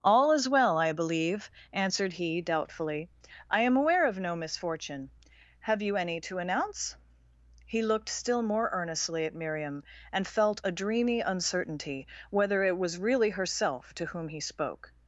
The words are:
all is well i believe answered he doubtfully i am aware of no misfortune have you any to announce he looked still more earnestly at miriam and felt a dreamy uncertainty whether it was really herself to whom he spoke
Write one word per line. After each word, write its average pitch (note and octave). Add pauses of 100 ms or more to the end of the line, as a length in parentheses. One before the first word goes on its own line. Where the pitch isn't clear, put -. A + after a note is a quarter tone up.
all B3
is C4+
well B3
i D#3+
believe E3 (200)
answered F#3+
he E3+
doubtfully D#3+ (440)
i G#3+
am B3+
aware D#4+
of G3+
no F3
misfortune D#3+ (480)
have G#3+
you G3+
any F3
to F#3
announce A3 (720)
he A3+
looked A3
still A#3+
more A3
earnestly E3
at -
miriam D3+ (280)
and F#3+
felt G#3+
a -
dreamy A3+
uncertainty D#3+ (240)
whether G3+
it F#3
was F3
really A3
herself F3
to E3+
whom D#3+
he D3+
spoke - (140)